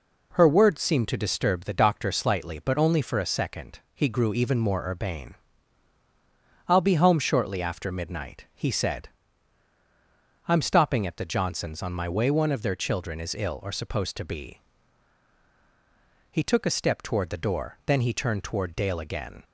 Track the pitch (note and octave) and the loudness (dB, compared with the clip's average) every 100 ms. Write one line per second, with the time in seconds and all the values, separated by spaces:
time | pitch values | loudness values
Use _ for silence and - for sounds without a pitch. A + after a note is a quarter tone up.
0 | _ _ _ - E3 D#3 G#3+ E3 - C#3+ | _ _ _ 6 6 8 6 4 0 0
1 | A2+ G2+ G2+ - A#2 F2+ F2+ F#2+ G#2+ - | 2 -2 -2 0 0 0 -2 4 4 4
2 | G#2 - - G2 E2 D2+ - C3 D#3+ E3 | -4 -2 0 -2 -4 -6 -2 2 2 2
3 | - A2+ F2 - F2+ - B1+ - _ _ | 0 -2 -2 -4 -4 -6 -14 -18 _ _
4 | C#3+ A#2 A2+ G#2+ A#2+ B2 A2 F#2+ F2 F2+ | 0 2 0 0 0 2 2 0 -2 -4
5 | G2+ D#2+ B1+ - _ _ _ _ _ _ | -6 -6 -10 -18 _ _ _ _ _ _
6 | _ _ _ _ _ _ - F#3 F3 E3 | _ _ _ _ _ _ 2 4 6 6
7 | F3+ E3 - C3+ F#2+ G2 F2 E2+ G2 F#2 | 6 6 4 0 0 -2 -4 -4 -4 -4
8 | E2 E2+ C2+ - - _ C#3+ - G2+ C2+ | -6 -6 -10 -14 -20 _ -4 -2 -2 -4
9 | - _ _ _ _ _ _ _ _ _ | -10 _ _ _ _ _ _ _ _ _
10 | _ _ _ _ - E3+ - F3+ D3+ B2 | _ _ _ _ 0 0 4 4 4 0
11 | F#2+ - F2+ G#2 F#2 - D#2+ D#2+ F#2 F2 | -2 -6 -4 -2 -2 -4 -8 -6 -6 -4
12 | F2 F#2 B2 D3+ D#3 C3 A2 - - G2+ | -2 0 2 2 0 0 -2 -2 -2 -2
13 | F2 D#2 E2 - G2 C#2+ G2 - A2+ A2+ | -4 -6 -6 -4 -4 -4 -8 -8 -4 -4
14 | F#2 - F2 D#2+ B1+ - _ _ _ _ | -4 -6 -8 -8 -8 -16 _ _ _ _
15 | _ _ _ _ _ _ _ _ _ _ | _ _ _ _ _ _ _ _ _ _
16 | _ _ _ - - A#3 E3 - D3+ - | _ _ _ -4 0 0 0 0 -2 -2
17 | - A2 F2+ F2 G2+ E2+ A#1+ - - C#3 | -2 -2 -2 -2 -2 -2 -6 -8 0 2
18 | A#2+ - B2+ G#2 - G#2+ F2+ D#2+ G2 E2+ | 2 -2 -2 -4 -2 -4 -4 -2 -2 -2
19 | D#2+ E2 A#1+ F#2+ - | -6 -8 -8 -14 -20